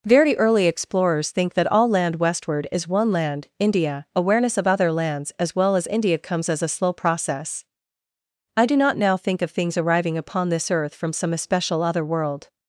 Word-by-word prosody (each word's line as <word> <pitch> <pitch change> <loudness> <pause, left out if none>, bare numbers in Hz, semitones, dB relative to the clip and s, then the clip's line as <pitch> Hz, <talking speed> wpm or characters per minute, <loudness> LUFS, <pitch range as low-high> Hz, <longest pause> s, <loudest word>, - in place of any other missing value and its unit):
Very 280 +7 +6
early 220 -5 +4
explorers 170 -2 0
think 180 -1 -2
that 175 -2 +1
all 225 +3 +4
land 175 -4 +1
westward 165 -3 -2
is 175 -2 -3
one 210 +4 +1
land, 150 -5 -3
India: 160 -9 0
awareness 220 +6 +2
of 195 -1 -1
other 185 -3 +3
lands 155 -3 -3
as 170 -1 -2
well 190 +1 +3
as 180 - 0
India 205 -6 +1
comes 165 +1 -4
as 160 -2 -1
a 165 - 0
slow 180 +3 -1
process. 165 -4 -3 0.9
I 225 +1 +5
do 285 +3 +1
not 275 0 +3
now 195 -3 +2
think 185 -1 -3
of 170 -2 -2
things 175 0 -2
arriving 170 0 +1
upon 180 +3 -3
this 165 +1 -1
earth 155 -4 -1
from 165 -2 -5
some 170 0 -2
especial 170 0 -1
other 170 -1 -1
world. 155 -3 -4
175 Hz, 195 wpm, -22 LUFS, 165-195 Hz, 0.9 s, Very